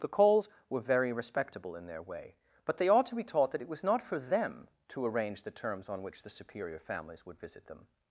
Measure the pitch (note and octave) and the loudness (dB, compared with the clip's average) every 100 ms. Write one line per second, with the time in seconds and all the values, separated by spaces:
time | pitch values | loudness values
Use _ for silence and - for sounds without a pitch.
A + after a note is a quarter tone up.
0 | D3+ - G#3 G#3+ G3+ - _ C3 A#2+ B2+ | -2 6 8 8 2 -16 _ -4 2 4
1 | B2+ A#2 A#2 - - - F2+ E2+ F2 E2 | 4 -2 -2 -4 -4 -8 -10 -10 -8 -10
2 | F2+ E2+ C2 _ _ _ - - F#3 A3 | -8 -10 -12 _ _ _ -6 0 6 6
3 | C4 A#3 A3+ D#3 C3 D3+ B2 D#3+ F#3+ A#3 | 6 -4 0 2 2 2 -6 -4 0 0
4 | - E3 B2+ G3 C#3 B1 C2+ _ _ - | 0 -6 0 0 0 -8 -18 _ _ -2
5 | A#2+ A2+ G#2+ G2 G#2+ - A#2 G2 F#2+ G2 | 0 0 -2 -4 -10 -6 -6 -6 -6 -6
6 | F#2+ - G#2 - G2 G#2+ F2+ D#2 - F#2+ | -8 -10 -16 -16 -14 -8 -6 -8 -6 -8
7 | D#2 E2 - E2+ E2+ - - D#2 - _ | -8 -14 -16 -14 -14 -14 -16 -18 -18 _
8 | _ | _